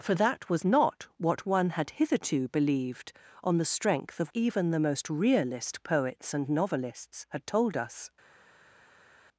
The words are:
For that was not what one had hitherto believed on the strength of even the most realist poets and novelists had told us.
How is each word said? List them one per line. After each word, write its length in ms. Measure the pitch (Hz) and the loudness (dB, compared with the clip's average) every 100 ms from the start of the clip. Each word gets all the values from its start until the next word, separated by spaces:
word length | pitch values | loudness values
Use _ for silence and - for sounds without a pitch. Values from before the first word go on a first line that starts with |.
For 140 | - | 0
that 340 | 180 220 - - | 2 2 0 -4
was 160 | 170 | 0
not 420 | 185 269 - - - _ | 4 4 4 0 -20 _
what 260 | 165 160 | -2 -2
one 260 | 196 190 180 | 0 2 2
had 200 | 165 151 | -2 -4
hitherto 560 | - 311 285 - 143 131 | -2 0 0 0 -2 0
believed 640 | 156 147 135 127 123 - - - - | 2 2 2 -2 -8 -16 -20 -20 -6
on 160 | 185 170 | 0 2
the 120 | 160 | 0
strength 480 | - 214 151 - - | 0 0 0 -4 -6
of 140 | 165 | -4
even 380 | 233 233 208 170 | 0 0 2 2
the 80 | 160 | 2
most 300 | 151 143 - | 2 0 -4
realist 760 | 151 226 262 127 123 - - | 0 4 4 2 -4 -8 -12
poets 480 | - 156 127 - - | 0 0 0 -6 -6
and 160 | 147 139 | -4 0
novelists 760 | 147 190 139 123 - - - - | 0 0 -2 -4 -10 -18 -18 -12
had 180 | - - | -10 -2
told 300 | 208 240 143 | 0 0 -2
us. 340 | 117 - - _ - - - - - - - - - - - | -6 -10 -18 _ -20 -20 -20 -20 -20 -20 -20 -20 -20 -20 -20